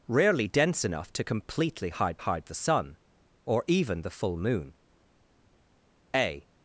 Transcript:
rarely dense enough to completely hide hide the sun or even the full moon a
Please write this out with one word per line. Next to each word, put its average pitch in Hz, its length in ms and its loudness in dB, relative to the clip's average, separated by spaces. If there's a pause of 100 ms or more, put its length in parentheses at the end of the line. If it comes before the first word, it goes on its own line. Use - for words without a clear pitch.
rarely 139 400 4
dense 156 360 2
enough 82 300 -2
to - 100 -4
completely 117 680 -2
hide 90 280 -2
hide 85 300 -4
the - 80 -14
sun 87 440 -2 (480)
or 120 220 0
even 139 340 2
the 90 80 -6
full 87 280 -4
moon 90 380 -2 (1400)
a 87 300 0 (200)